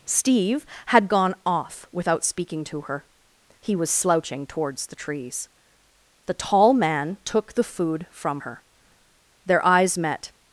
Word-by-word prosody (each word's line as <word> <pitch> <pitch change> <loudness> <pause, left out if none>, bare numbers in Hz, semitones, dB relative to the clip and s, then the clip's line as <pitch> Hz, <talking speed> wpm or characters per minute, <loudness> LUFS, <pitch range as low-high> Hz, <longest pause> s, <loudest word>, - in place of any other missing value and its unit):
Steve 255 +2 +2 0.2
had 230 -5 +6
gone 190 -2 +2
off 170 -3 -2
without 170 -2 0
speaking 170 -3 -3
to 150 0 -8
her. 140 0 -8 0.5
He 215 - -2
was 165 -3 -1
slouching 160 -7 +1
towards 140 -3 -5
the - - -17
trees. 140 -5 -7 0.8
The - - -3
tall 210 +4 +5
man 160 - 0
took 220 -2 -1
the 240 - +2
food 175 -4 -4
from 145 0 -5
her. - - -12 0.8
Their 180 -3 +3
eyes 180 0 +6
met. 160 -3 -4
175 Hz, 145 wpm, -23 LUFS, 155-195 Hz, 0.8 s, had